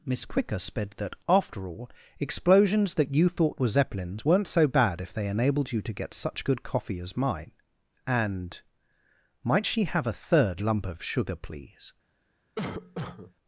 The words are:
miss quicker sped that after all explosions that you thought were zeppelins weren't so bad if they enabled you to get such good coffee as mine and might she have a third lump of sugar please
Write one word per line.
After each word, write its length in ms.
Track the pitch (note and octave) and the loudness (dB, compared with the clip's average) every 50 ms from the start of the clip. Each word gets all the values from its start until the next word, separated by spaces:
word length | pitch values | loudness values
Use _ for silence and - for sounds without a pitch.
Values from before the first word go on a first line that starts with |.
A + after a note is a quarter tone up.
| _ | _
miss 200 | C3 B2+ - - | -2 -2 -2 -2
quicker 320 | - - C#4+ - - - F#2+ | -2 -2 -2 -2 -2 -4 -2
sped 320 | - - - A#2 G#2 G2+ - | -2 -2 -2 -4 -6 -6 -6
that 180 | - G#2 F#2 - _ _ - | -8 -8 -8 -8 _ _ 4
after 380 | F3+ G3 - - - G#2 F#2+ | 4 4 2 0 -10 -10 -8
all 220 | F#2 E2 F#2+ B2 - - - - - _ - | -8 -8 -10 -12 -14 -16 -20 -20 -20 _ -6
explosions 760 | D3 C3+ - - - F3 F#3 G3+ G#3 F#3 G3 G#3+ G#3 F#3 - | -4 -2 -2 0 4 6 8 8 8 6 4 2 0 0 2
that 180 | - C#3+ - C3+ | 0 0 2 4
you 160 | D3 F3 F3+ | 4 4 2
thought 300 | - - E3 D3+ - - | 2 2 0 0 2 0
were 80 | C3 | -2
zeppelins 580 | A2+ G2+ C#3 C3+ - - G2 F2+ F2 G2 A2+ - | 2 2 2 2 2 -2 -6 -6 -6 -8 -4 2
weren't 240 | D3 F3 G3+ G3 | 2 2 2 2
so 180 | - - F3 D#3 | 2 4 4 4
bad 360 | C#3 - C#3 A#2+ G2+ F2 E2+ | 4 4 4 4 4 2 -4
if 120 | F#2 - - | -8 -8 -6
they 140 | A2 G#2 | -4 -4
enabled 440 | G2+ G2 A2 B2 C#3 C#3 C#3+ C#3 - | -2 0 2 2 2 2 0 -2 -2
you 100 | A#2+ A2 | -2 -2
to 120 | - - G2 | -2 -4 -4
get 200 | - F#2+ - - | -4 -6 -4 -4
such 320 | - - A#2+ - - - | -2 -4 -2 -4 -4 -2
good 180 | - C3+ A#2 | -2 -2 -2
coffee 380 | _ - - B2 - - G2 F2 | _ -4 -4 -4 -2 -4 -6 -6
as 160 | F2 F#2+ - | -6 -6 -4
mine 360 | B2 C#3 C3+ F2+ D#2 D#2+ - _ _ _ _ _ _ _ _ _ _ _ | -2 -2 -2 -2 -4 -8 -16 _ _ _ _ _ _ _ _ _ _ _
and 540 | - B2+ A#2+ A2 G2+ G2 F#2 F2+ F2 - - _ _ _ _ _ _ _ _ _ _ _ _ _ _ _ _ | -2 0 0 2 0 -2 -4 -6 -8 -10 -14 _ _ _ _ _ _ _ _ _ _ _ _ _ _ _ _
might 240 | - A#2 C3 G#3 G#3+ | 0 2 2 2 2
she 200 | - - A3 G#3 | 0 0 0 -2
have 220 | - - E3+ B2 | 0 0 -2 -2
a 60 | A#2 | -2
third 480 | G2+ - - - F3 D#3 A#2+ G2 F2 F2+ | -4 -6 0 4 4 4 4 4 0 -2
lump 240 | G2+ A2 A2 G#2 F#2+ | 0 0 0 0 -2
of 180 | F#2+ E2 - | -4 -8 -8
sugar 320 | - - - B2+ G#2 - F2+ | -8 -4 -2 -2 -2 -2 -6
please 580 | - - - E2 C#2+ - - _ _ - - _ _ _ _ _ _ _ _ _ _ _ _ _ - F#3 - F#2+ - - - _ F3 C#3 G2 - - F#2+ - _ _ _ | -8 -8 -10 -10 -12 -12 -16 _ _ -16 -16 _ _ _ _ _ _ _ _ _ _ _ _ _ -8 -8 -6 -8 -10 -12 -10 _ -8 -8 -8 -10 -14 -18 -18 _ _ _